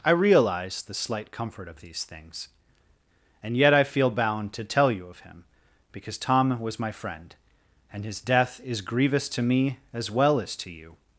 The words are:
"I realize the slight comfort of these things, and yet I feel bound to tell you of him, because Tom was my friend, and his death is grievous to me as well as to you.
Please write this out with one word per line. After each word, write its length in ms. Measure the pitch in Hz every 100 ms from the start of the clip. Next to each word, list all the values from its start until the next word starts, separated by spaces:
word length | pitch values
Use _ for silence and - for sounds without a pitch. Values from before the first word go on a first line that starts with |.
"I 80 | 151
realize 680 | 170 202 180 107 90 92 -
the 140 | -
slight 360 | 98 - 110 -
comfort 360 | - 113 - 87
of 140 | 78
these 220 | 87 82
things, 440 | - 80 80 - - _ _ _ _ _ _ _ _ _
and 120 | 110
yet 200 | 120 143
I 100 | 147
feel 260 | 139 139 131
bound 440 | 110 110 107 101
to 100 | -
tell 260 | 107 - 139
you 160 | 101 90
of 140 | 87
him, 240 | 87 85 _ _ _ _ _
because 240 | 98 - -
Tom 440 | - 127 131 123
was 200 | 113 110
my 120 | 113
friend, 440 | - 104 80 87 - _ _ _ _ _
and 140 | 104 107
his 140 | 101
death 420 | - 127 127 -
is 160 | 131 113
grievous 480 | 95 120 139 139 -
to 120 | -
me 380 | 120 127 135 123 _
as 180 | 117 104
well 300 | 110 143 139
as 160 | 90 -
to 120 | 92
you. 260 | 82 80 80 _